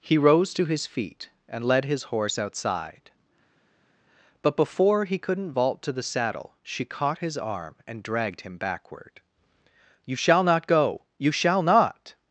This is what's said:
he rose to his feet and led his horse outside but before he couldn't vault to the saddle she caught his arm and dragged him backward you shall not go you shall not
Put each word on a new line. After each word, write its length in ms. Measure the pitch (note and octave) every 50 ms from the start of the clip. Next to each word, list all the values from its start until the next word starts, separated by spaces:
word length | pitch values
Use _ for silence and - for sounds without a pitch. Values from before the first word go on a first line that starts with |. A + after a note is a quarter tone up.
he 160 | _ - D#3
rose 360 | D3+ C#3+ D3 D3+ E3 F#3+ F#3+ -
to 100 | - F3+
his 220 | D3+ D#3+ D3 -
feet 420 | - - C3 G#2 E2+ - _ - _ _ _ _
and 160 | _ - A#2 A#2
led 220 | B2 B2+ C3 C3+
his 180 | C#3 D3 C3 -
horse 360 | - A#2+ A2 G#2 G#2 - -
outside 720 | G#2+ G2+ - - - A2 F#2+ F2 D#2+ D#2+ - _ _ - _ _ _ _ _ _ _ _ _ _ _ _ _ _ _ _ _ _ _ _ _ _ _ _ _ _
but 140 | - D3 D3
before 500 | - D3+ - - - F#3 G3+ G#3 G#3 G#3
he 120 | F3 G3
couldn't 340 | F#3 - - F#3 F#3+ G3 F3
vault 320 | - C3 B2 C3 A2 _
to 100 | - D3+
the 120 | C3 B2+ A#2+
saddle 500 | - - C3 A#2 A2 F#2+ - - - _ _
she 240 | _ - - - C3
caught 320 | _ - - C#3+ C#3+ D#3
his 200 | - F3 E3 D3+
arm 380 | C#3+ - A2 G#2 F2+ E2 D#2 - _ _
and 160 | - A#2 A2+ F#2+
dragged 380 | A2 A2 A#2 A2+ G#2 F2+ -
him 160 | - F#2+ F2+
backward 640 | F2 F#2+ G2 F2+ E2+ _ - - - - - _ - _ _ _ _ _ _ _ _ _ _ _ _ _ _ _ _ _
you 100 | - C3
shall 280 | B2 - - E3 F3+ F#3
not 240 | F3 E3 E3 -
go 340 | - E3+ D#3 D3 A2 E2 - _ _ _
you 140 | _ C#3 D3
shall 300 | D3 - - F3 F3+ G3
not 520 | E3 E3 G3 A#3 F3+ G2+ - _ _ - - _ _ _